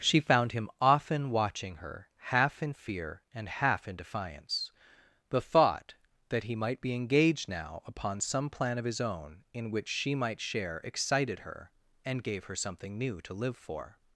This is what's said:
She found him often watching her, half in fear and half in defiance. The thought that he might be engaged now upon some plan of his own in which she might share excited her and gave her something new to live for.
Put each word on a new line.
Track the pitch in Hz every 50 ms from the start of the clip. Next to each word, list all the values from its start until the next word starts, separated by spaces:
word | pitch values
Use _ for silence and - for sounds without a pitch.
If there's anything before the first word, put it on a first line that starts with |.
| -
She | - - 160
found | - - 135 120 120 120
him | - 117 107 - - _
often | 127 131 139 147 - - 156 147 143 131
watching | 117 110 107 101 - - - 95 87
her, | 76 82 76 80 87 - _ _
half | _ - - - 123 131 147 - - 160
in | 147 143
fear | - - - 101 90 82 78 82 - _ _ -
and | 110 107
half | 101 - - 143 135 110 87 -
in | 107 92
defiance. | 87 85 - - 107 95 87 73 - - - - - - - _ _ - - - - - _ _ _ _ _
The | - 127
thought | - - - 165 156 110 76 - - - - _ _ _ _ _ _ _
that | 120 117 104
he | 113 117
might | 110 110 113 131 -
be | - 127 123
engaged | 123 123 117 135 147 160 165 160 - -
now | - 92 82 78 78 80 85 _
upon | - - - - 104 98 104
some | - - - 131 143 147
plan | - - 139 123 120
of | 120 117
his | 120 113 -
own | 123 113 95 82 76 73 80 92 - _ -
in | 120 113 110
which | 107 107 101
she | - - - - 139 143
might | 139 123 113 107 -
share | - - - 113 95 85 82 82 -
excited | 107 - - - - 135 139 143 120 95 -
her | - 85 82 80 85 - _ _ _ _ _ _ _
and | 131 131 127 113
gave | 117 104 95 -
her | - 95
something | - - 101 87 - - 98 101
new | 107 127 131 101 82
to | - - 95
live | 98 117 131 -
for. | - - - 80 76 62 - - _ _ _ _